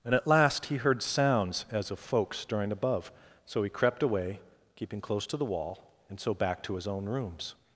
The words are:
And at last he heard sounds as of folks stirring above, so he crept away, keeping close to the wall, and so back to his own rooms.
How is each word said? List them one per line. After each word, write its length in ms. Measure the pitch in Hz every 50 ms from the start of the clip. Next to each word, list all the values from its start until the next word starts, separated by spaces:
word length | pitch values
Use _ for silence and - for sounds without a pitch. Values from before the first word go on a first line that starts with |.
| _
And 120 | 120 123
at 120 | 127 -
last 380 | 151 156 160 151 143 - - -
he 120 | - 147
heard 260 | 127 113 143 127 117 -
sounds 600 | - - 143 139 139 131 110 98 90 90 - - -
as 200 | 113 107 98 -
of 80 | 98 -
folks 400 | - - 131 117 101 - - -
stirring 320 | - - 113 107 101 104
above, 400 | 104 101 - 131 123 92 87 - - - - - - _ _
so 180 | - - 117 101
he 60 | 101
crept 320 | - - 131 123 123 -
away, 380 | 151 127 107 95 90 90 101 - - - - _ _ _ _
keeping 260 | - 113 - - 104
close 260 | - - 107 104 -
to 100 | - -
the 80 | 147 147
wall, 340 | 113 95 82 78 80 98 - - - _ _ _ _
and 100 | 98 -
so 140 | - 113 104
back 300 | - 101 92 90 - -
to 120 | - 98
his 120 | 90 85
own 180 | 101 98 98 98
rooms. 500 | 101 120 135 123 92 85 80 - - - _ _ _ _